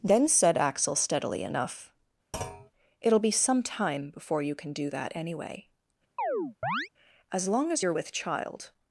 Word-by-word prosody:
Then 215 Hz, +8 st, +6 dB
said 175 Hz, -, +7 dB
Axel 145 Hz, -1 st, +2 dB
steadily -, -, +1 dB
enough: -, -, -5 dB, 1.1 s
"It'll 225 Hz, -1 st, +6 dB
be 220 Hz, 0 st, +2 dB
some 255 Hz, +4 st, +4 dB
time 145 Hz, -, -3 dB
before 155 Hz, 0 st, -3 dB
you 145 Hz, 0 st, -3 dB
can 145 Hz, 0 st, -11 dB
do 145 Hz, -1 st, -5 dB
that, 135 Hz, +4 st, -6 dB
anyway. 165 Hz, 0 st, -8 dB, 1.6 s
As 185 Hz, 0 st, -1 dB
long 270 Hz, +11 st, +1 dB
as 315 Hz, -, +1 dB
you're 180 Hz, -7 st, +1 dB
with 165 Hz, -, -3 dB
child." -, -, -5 dB
180 Hz, 140 wpm, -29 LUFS, 145-225 Hz, 1.6 s, said